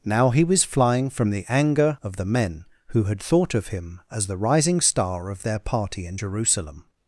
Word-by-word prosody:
Now 120 +5 +3
he 150 +7 +4
was 185 +1 +5
flying 125 -3 +1
from 120 -4 -1
the 100 -2 -5
anger 150 +3 +2
of 100 -3 -9
the 100 - -6
men 95 -7 -2 0.2
who 115 - 0
had 100 -1 -4
thought 170 - +1
of 110 -5 -2
him 90 -3 -11
as 110 -3 -3
the 95 -2 -7
rising 155 - +2
star 90 - +1
of 100 -1 -10
their 110 -1 -3
party 100 -4 -5
in 90 +2 -11
Jerusalem. 100 -5 -2
110 Hz, 205 wpm, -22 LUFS, 95-135 Hz, 0.2 s, was